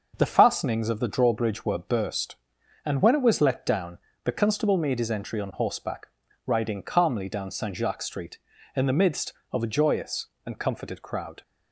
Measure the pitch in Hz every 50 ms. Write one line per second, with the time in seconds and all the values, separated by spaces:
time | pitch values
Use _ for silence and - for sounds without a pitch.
0 | _ _ - - 147 - - - 214 240 - - - 127 113 113 110 110 113 107
1 | 127 107 - - 127 120 113 - 120 113 104 - - 110 98 90 85 _ 123 117
2 | 104 85 - - - - - _ _ _ _ _ _ _ _ _ _ 156 143 135
3 | 156 226 269 302 247 240 - - 147 139 - - _ - 113 95 87 87 87 -
4 | _ _ _ _ _ - - - 208 214 208 - - 202 196 175 156 143 131 120
5 | 120 107 113 101 98 - - 107 101 98 - - 117 104 - - _ - - -
6 | - _ _ _ _ _ _ _ _ - 117 113 113 107 104 98 - - - 170
7 | 180 156 127 104 95 95 - 104 95 95 - - - 101 92 92 117 104 - -
8 | - - - 101 87 - - _ _ _ _ _ - - _ 135 135 135 131 151
9 | 196 180 151 - - - - _ _ _ - 120 113 110 107 139 151 156 127 98
10 | 85 - - - - _ _ _ _ - 117 _ - 135 117 - - - 92 -
11 | - - - 98 85 85 80 - _ _ _ _ _ _